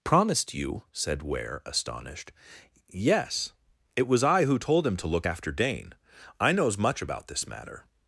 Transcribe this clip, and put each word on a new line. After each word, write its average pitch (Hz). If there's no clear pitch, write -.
"Promised 190
you?" 69
said 73
Ware, 65
astonished. -
"Yes. -
It 123
was 123
I 165
who 135
told 156
him 98
to 87
look 82
after 85
Dane. 87
I 131
knows 135
much 113
about 69
this -
matter." 55